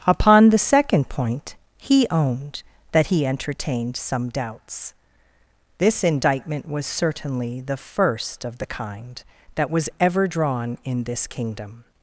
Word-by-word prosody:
Upon 215 +4 +9
the 220 - +6
second 275 - +3
point 125 +1 -5 0.2
he 275 -3 +4
owned 140 -3 -2 0.3
that 160 -1 +4
he 165 -8 +1
entertained 130 -2 -4
some 125 -2 -4
doubts. 120 -3 -8 0.9
This 210 +1 +2
indictment 145 -1 0
was 145 -2 -5
certainly 130 -7 -3
the 135 +1 -5
first 135 - -2
of 120 0 -9
the - - -6
kind 115 +3 -10 0.4
that 150 0 0
was 165 -1 0
ever 185 +2 +3
drawn 130 -8 -2
in 125 -2 -3
this 120 0 -4
kingdom. 110 -1 -9
140 Hz, 135 wpm, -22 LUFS, 120-165 Hz, 0.9 s, Upon